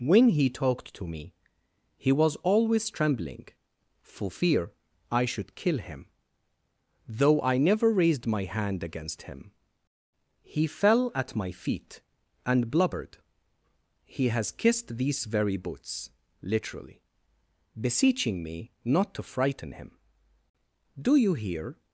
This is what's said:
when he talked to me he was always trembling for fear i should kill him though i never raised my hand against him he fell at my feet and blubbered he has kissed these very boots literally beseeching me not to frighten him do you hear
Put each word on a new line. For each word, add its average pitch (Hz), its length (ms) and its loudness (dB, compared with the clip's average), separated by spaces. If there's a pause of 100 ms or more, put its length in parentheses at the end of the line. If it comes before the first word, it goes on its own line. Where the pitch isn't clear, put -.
when 214 260 8
he 147 200 4
talked - 460 -2
to 95 100 -8
me 82 300 -10 (600)
he - 160 0
was 151 260 4
always 220 520 2
trembling 117 600 -2 (520)
for - 300 -8
fear 135 420 2 (400)
i 123 140 2
should - 300 -8
kill 170 220 0
him 80 280 -10 (1000)
though 139 360 2
i 127 160 2
never 214 340 4
raised 165 340 2
my 104 200 0
hand 98 360 -2
against 80 420 -10
him 71 280 -14 (920)
he 151 260 -2
fell 240 460 2
at 131 220 -6
my 92 160 -4
feet - 480 -6 (460)
and 127 240 0
blubbered 127 480 -2 (880)
he 127 240 -2
has 110 260 -4
kissed 226 400 0
these 131 300 -4
very 104 320 0
boots - 540 -10 (300)
literally - 600 -6 (760)
beseeching 120 640 0
me 82 300 -10
not 165 440 0
to - 160 -10
frighten 127 420 -2
him - 240 -16 (1000)
do 233 180 4
you 214 180 4
hear 104 420 -6 (180)